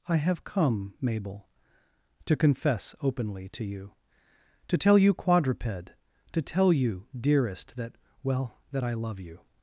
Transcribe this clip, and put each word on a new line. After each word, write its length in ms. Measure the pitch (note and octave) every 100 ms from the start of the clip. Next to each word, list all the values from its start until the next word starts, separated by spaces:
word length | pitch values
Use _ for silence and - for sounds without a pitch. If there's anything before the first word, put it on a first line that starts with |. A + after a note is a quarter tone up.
| -
I 80 | E3
have 260 | D#3 F3
come, 520 | - G3+ D3 G#2+ G2 -
Mabel, 480 | B2 A2 G2+ G2+ _ _ _ _ _ _ _ _
to 100 | -
confess 600 | D3+ D3+ C3+ D3+ A2 - -
openly 480 | C#3 B2+ G#2+ F#2+ F#2+
to 140 | -
you, 300 | G#2 G2 G2 _ _ _ _ _ _ _ -
to 100 | E3+
tell 200 | G3+ G3+
you 160 | G3
quadruped 800 | F#3+ - F3 C3+ B2 A#2 F#2+ F#2+ _ _ _ _
to 100 | E3+
tell 300 | - F#3 F#3+
you, 360 | D#3 B2 F#2+ - B2+
dearest, 560 | B2+ D3 A#2 F#2 -
that 220 | B2 A#2 _ _ _
well, 380 | C3+ C3 B2 _ _
that 140 | C3+
I 100 | A#2+
love 260 | A#2 A2+ G2
you!" 220 | F2 E2 _ _